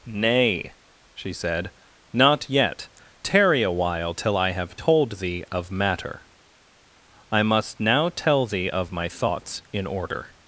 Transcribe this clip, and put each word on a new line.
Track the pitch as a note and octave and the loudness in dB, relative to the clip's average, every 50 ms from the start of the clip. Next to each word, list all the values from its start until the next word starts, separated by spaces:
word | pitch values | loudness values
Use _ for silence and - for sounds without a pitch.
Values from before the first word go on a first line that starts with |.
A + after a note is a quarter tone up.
| - | -12
"Nay," | A#2 A2 G2+ A2 A2+ A#2+ B2+ B2+ A2+ F#2+ E2 - - - _ _ _ _ _ _ _ _ | -8 -4 0 2 4 4 4 4 4 2 -2 -6 -10 -16 _ _ _ _ _ _ _ _
she | - - G2 F2 | -10 -8 -8 -6
said, | - - E2+ E2 E2+ F#2+ F#2+ - - - - - _ _ _ | -4 -2 -2 -2 -2 -4 -6 -12 -16 -20 -20 -20 _ _ _
"not | - A#2 C3 C#3+ D3+ C#3+ - - | 2 4 6 6 6 2 -2 0
yet; | C3+ C3+ B2 E2+ - - - - _ - - - - _ - | 2 2 2 2 -2 -6 -16 -18 _ -20 -20 -20 -20 _ -6
tarry | - - G3+ G3+ F#3 D#3 C3 A2 | 0 2 4 4 4 4 2 2
a | F#2+ | 0
while | F2 F2 F2 F2 E2+ E2 E2+ E2+ E2+ | 2 0 0 0 0 -2 -4 -4 -6
till | - - A2 G2+ | -2 -2 0 2
I | F#2+ F#2 F#2 | 2 0 0
have | F2 F#2 F2+ F2 - | 0 -2 -6 -6 -8
told | - - - D#3+ D#3 C#3+ A2+ G#2 F#2 | -4 2 2 4 4 2 0 -2 -6
thee | F#2 F2+ F2 F2 - - | -6 -6 -6 -6 -8 -6
of | - F2+ F2 F2+ | -6 -6 -4 -4
matter. | F#2 F#2+ G2 G2 F2+ - - - - - - _ _ _ _ _ _ _ _ _ _ _ _ _ _ _ _ _ _ - - _ | -2 0 2 2 0 0 -4 -10 -12 -12 -16 _ _ _ _ _ _ _ _ _ _ _ _ _ _ _ _ _ _ -20 -8 _
I | A2+ G#2+ G#2+ | 2 2 4
must | G#2+ A2 A2 G#2 - - - | 4 2 2 0 -2 -6 -2
now | A2 A2 A#2 C#3+ D#3+ E3+ | 2 2 2 2 2 -2
tell | - - - D#3 D3 C#3 B2+ | -4 -2 0 2 2 2 2
thee | G#2+ G#2 F#2 F2+ F2+ | 0 -2 -2 -2 -2
of | - F#2+ F2+ E2+ | -2 -2 -4 -2
my | F#2 E2+ E2+ E2+ | -4 -4 -4 -4
thoughts | - - B2+ G#2 F2 D#2 - - - - - - - | -4 -2 -2 -2 -2 -4 -6 -10 -12 -12 -12 -8 -6
in | G#2 F#2+ | -6 -4
order." | F2+ F#2+ F#2+ F2 F2 - - - - - _ _ | -4 -4 -6 -4 -6 -6 -8 -8 -12 -20 _ _